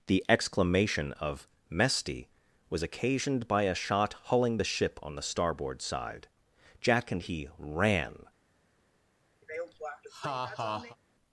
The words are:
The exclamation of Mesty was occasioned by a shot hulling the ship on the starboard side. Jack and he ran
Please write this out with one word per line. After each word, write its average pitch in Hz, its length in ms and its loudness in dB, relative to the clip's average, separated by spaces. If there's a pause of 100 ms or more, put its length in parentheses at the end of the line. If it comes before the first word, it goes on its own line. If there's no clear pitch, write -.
The 95 200 4
exclamation 92 840 4
of 73 340 -6 (220)
Mesty 80 600 0 (400)
was 85 120 0
occasioned 127 680 -2
by 104 140 4
a 92 100 2
shot 104 400 0 (140)
hulling 120 320 2
the 107 60 0
ship - 380 -2
on 76 140 -10
the 71 80 -8
starboard 73 580 -2
side. 58 460 -8 (540)
Jack 120 300 2
and 90 120 -2
he 80 260 -6 (100)
ran 76 680 0 (3000)